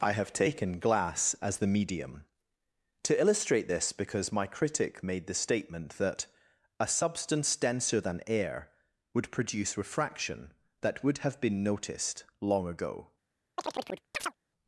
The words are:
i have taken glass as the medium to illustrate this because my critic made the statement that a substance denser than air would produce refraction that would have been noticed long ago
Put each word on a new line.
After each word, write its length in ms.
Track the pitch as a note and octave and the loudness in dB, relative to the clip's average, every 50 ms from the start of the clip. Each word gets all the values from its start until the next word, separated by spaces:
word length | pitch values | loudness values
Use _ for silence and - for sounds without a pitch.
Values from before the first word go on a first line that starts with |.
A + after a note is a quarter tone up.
| G#2 | 4
i 100 | G#2 G2+ | 2 2
have 200 | G#2 G2 - - | 2 0 -2 2
taken 460 | - G2 D#3 D3 - G#2+ F#2 F2+ E2+ | 2 2 2 4 0 -2 -2 -2 0
glass 560 | - A#2 A2 G#2 F#2 E2+ D#2+ - - - - - | 4 4 4 4 4 0 0 0 0 0 0 0
as 180 | - G2+ G2 - | -2 -2 0 2
the 80 | G#2+ | 2
medium 580 | G2 G2 G#2 G2+ - F#2+ E2 C2+ C2 C2 D2+ D#2 _ _ _ _ _ _ _ _ _ _ _ _ _ _ _ - | 2 4 2 2 0 -2 -4 -4 -6 -10 -14 -18 _ _ _ _ _ _ _ _ _ _ _ _ _ _ _ 0
to 160 | - D#3 - | 2 4 4
illustrate 500 | D#3 G#3 G#3 G#3 - - C#3 A2 F#2+ | 6 4 4 2 2 2 2 2 4
this 240 | - F2 E2 - - | 2 0 0 0 -2
because 400 | - - G2+ - - G2+ F#2+ - | -2 -4 -4 -2 0 -2 -2 0
my 160 | G#2+ G#2 G2 | 0 0 0
critic 560 | G2 - - D#3+ D3+ - - G2 - - - | -2 0 0 0 0 2 0 0 0 -2 -6
made 240 | - F#2 F#2 F#2 E2 | -4 -2 -2 -4 -4
the 80 | - F#2 | -4 -4
statement 640 | - - - B2 A2 F#2+ - E2 E2+ E2 C#2+ - | -4 0 0 0 0 0 -4 -8 -10 -10 -10 -2
that 300 | - G2 F#2 - - - - _ _ _ _ _ _ _ _ _ _ | 0 0 0 0 -2 -10 -12 _ _ _ _ _ _ _ _ _ _
a 80 | A2 | -2
substance 720 | - - - E3+ E3 E3 - - - D#3 D3+ D3 - - | 0 2 0 0 0 -2 -4 -2 0 0 2 2 0 0
denser 420 | - - B2 B2 B2+ - - - A2 | 2 2 0 2 0 0 2 2 2
than 220 | F2+ F#2+ F2 E2+ - | 2 0 -4 -4 -2
air 460 | - A2+ G#2+ F#2+ D#2+ B1 C2 - - _ _ _ _ _ _ _ _ | 0 0 0 2 0 -4 -8 -10 -12 _ _ _ _ _ _ _ _
would 200 | _ A#2+ B2 - | _ -2 -2 0
produce 440 | - - A#2 - - G#2 G2 - - | -4 -4 -2 -2 0 -2 -2 -2 -2
refraction 760 | G#2 G2 - - - D3+ - - - - - D#2 A1+ B1+ D2 _ _ _ _ _ _ | -4 -6 -2 -2 -2 -2 -2 -2 -6 -6 -6 -6 -10 -12 -18 _ _ _ _ _ _
that 200 | - G#2+ - - | -2 -2 -2 2
would 160 | - C#3 D3 - | 2 0 2 2
have 220 | - C#3+ C3 - | -2 -2 -2 2
been 240 | - A2+ G2+ G2 G2+ | 0 2 2 2 2
noticed 580 | G#2 G#2 G2+ - - - - - - - - - _ _ _ | 2 0 0 -2 -8 -6 -4 -4 -4 -4 -8 -14 _ _ _
long 280 | G#2 G2+ G2+ G2 F#2 F2 | 2 2 2 2 2 -2
ago 420 | E2+ D#2+ F#2 C2+ G1+ - - - _ _ _ _ _ _ _ _ _ - - G#4+ - - - - F#3 - _ _ - - - - - _ _ _ _ _ _ | -4 -4 -4 -6 -6 -8 -12 -16 _ _ _ _ _ _ _ _ _ -8 -8 -4 -6 -6 -6 -6 -12 -12 _ _ -10 -6 -6 -6 -8 _ _ _ _ _ _